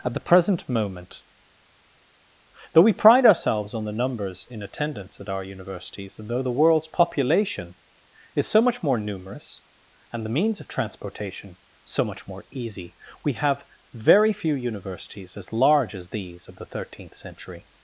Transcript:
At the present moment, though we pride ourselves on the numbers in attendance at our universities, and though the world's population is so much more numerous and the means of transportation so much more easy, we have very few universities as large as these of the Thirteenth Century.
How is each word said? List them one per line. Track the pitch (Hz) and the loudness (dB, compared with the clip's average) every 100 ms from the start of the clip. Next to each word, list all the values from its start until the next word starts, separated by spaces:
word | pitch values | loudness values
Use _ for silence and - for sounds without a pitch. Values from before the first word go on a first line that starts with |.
At | - | -4
the | 120 | -6
present | - 180 170 185 - | 4 4 6 0 0
moment, | 120 104 92 90 - _ _ _ _ _ _ _ _ _ _ _ _ _ - - | 0 0 -4 -12 -18 _ _ _ _ _ _ _ _ _ _ _ _ _ -20 4
though | 160 | 6
we | 214 | 6
pride | - 214 254 247 | 8 8 8 6
ourselves | 175 139 110 107 | 4 2 -2 -2
on | 113 | -4
the | 107 | -4
numbers | 107 131 120 98 92 - | -2 -2 -2 -6 -6 -10
in | 113 | -10
attendance | 101 - 151 107 95 - | -10 -6 -6 -6 -10 -10
at | 98 | -6
our | 98 | -6
universities, | 95 95 95 92 - - 98 - | -6 -10 -8 -8 -10 -10 -12 -10
and | 107 | -4
though | 120 | -2
the | 127 123 | -2 4
world's | 160 160 - | 4 4 0
population | - 165 - 127 175 214 - 90 - _ _ _ _ - | 0 2 2 2 2 0 -6 -10 -14 _ _ _ _ -6
is | 147 - | -2 2
so | 214 | 4
much | 240 - | 4 0
more | 156 120 | 0 0
numerous | 104 95 92 135 - - _ _ _ _ _ | 0 -6 -8 -12 -12 -14 _ _ _ _ _
and | 113 | -6
the | 110 | -2
means | 123 220 214 | 0 0 -2
of | - | -6
transportation | - 107 - 101 - 101 - 101 90 _ _ | -4 -4 -4 -10 -6 -8 -8 -14 -18 _ _
so | - - | -4 -2
much | 113 95 - | -2 -4 -10
more | 95 - | -12 -10
easy, | 135 117 101 87 _ - - | -6 -6 -6 -12 _ -20 -4
we | 151 | -4
have | 120 147 139 - _ _ | 0 0 -2 -6 _ _
very | 113 113 196 214 | 0 6 6 6
few | 208 160 143 | 2 -2 0
universities | 120 107 95 90 - 101 92 - | -2 -4 -6 -8 -10 -12 -10 -10
as | 92 | -6
large | 113 135 151 110 | 2 4 4 2
as | 98 90 | -6 -6
these | 107 92 87 - | -6 -6 -10 -14
of | 95 | -12
the | |
Thirteenth | 107 110 98 - 87 | -8 -6 -8 -10 -14
Century. | - 95 85 - 85 - _ | -12 -12 -12 -12 -12 -14 _